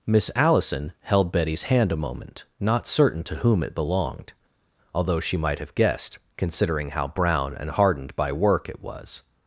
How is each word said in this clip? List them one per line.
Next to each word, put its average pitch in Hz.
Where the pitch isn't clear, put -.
Miss 107
Allison 107
held 98
Betty's 80
hand 117
a 82
moment, 67
not 110
certain 104
to -
whom 107
it -
belonged, 80
although 85
she -
might 76
have -
guessed, -
considering 80
how 71
brown 76
and 76
hardened 78
by 69
work 90
it -
was. -